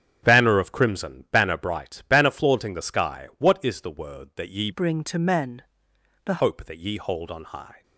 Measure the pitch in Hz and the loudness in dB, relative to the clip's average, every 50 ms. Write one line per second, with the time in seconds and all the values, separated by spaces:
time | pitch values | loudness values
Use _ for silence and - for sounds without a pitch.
0 | _ _ _ _ _ 117 117 123 120 113 104 98 90 - - - 135 113 98 85 | _ _ _ _ _ 6 6 8 8 6 4 4 2 0 2 2 2 2 2 -4
1 | - 73 65 67 65 _ - 113 104 92 85 80 - 90 85 78 - _ - - | -8 -12 -14 -18 -10 _ 2 2 2 2 -2 -4 -4 -6 -6 -6 -8 _ -20 -20
2 | - _ 131 143 143 139 - - 156 143 131 113 - 107 92 82 80 - - 107 | -2 _ 4 4 4 2 0 2 2 2 2 2 0 -8 -8 -8 -10 -4 -2 -2
3 | 87 76 67 65 67 - _ _ 131 180 190 190 - 123 101 - _ 90 76 76 | -2 -2 -4 -10 -18 -20 _ _ 4 4 4 4 -2 -4 -4 -4 _ -12 -10 -10
4 | 78 73 69 67 67 67 _ - 87 98 92 101 107 - 180 - 180 170 160 156 | -12 -12 -12 -16 -18 _ _ -10 -10 -8 -4 -4 -4 -4 -2 -2 -2 -2 -2 -2
5 | 151 - - 170 165 185 185 165 139 127 120 120 _ _ _ _ _ _ _ _ | -6 -6 -4 -2 0 0 0 -2 -2 -6 -12 -16 _ _ _ _ _ _ _ _
6 | _ _ _ _ _ - 185 - 139 110 - - - - 82 82 85 104 107 104 | _ _ _ _ _ -6 -2 0 0 0 0 -4 -16 -16 -14 -8 -6 -6 -6 -6
7 | - - 92 80 85 82 85 80 80 - - 71 71 - - - _ _ _ | -6 -6 -6 -6 -6 -10 -12 -14 -12 -14 -14 -16 -16 -18 -20 -20 _ _ _